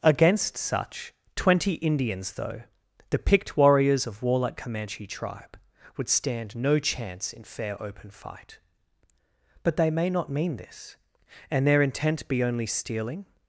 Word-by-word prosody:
Against 165 +6 +5
such, - - -4 0.2
twenty 185 +1 +4
Indians 130 - -2
though - - -8 0.5
the - - +1
picked 200 0 +2
warriors 140 -2 +6
of 110 +1 -11
warlike 125 0 0
Comanche 110 -3 -7
tribe - - -10 0.4
would - - -5
stand 115 -6 0
no 140 +5 +2
chance 115 -10 -3
in 115 - -18
fair 105 -2 -7
open 105 -1 -11
fight. 105 0 -16 1.0
But 165 -2 +1
they 160 -2 +3
may 165 +3 0
not 180 -4 -2
mean 150 +2 -2
this; - - -15 0.5
and 135 +1 +1
their 145 0 +6
intent 150 +3 -1
be 130 -3 0
only 120 -2 -1
stealing? 115 - -4
135 Hz, 140 wpm, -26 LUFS, 115-155 Hz, 1.0 s, warriors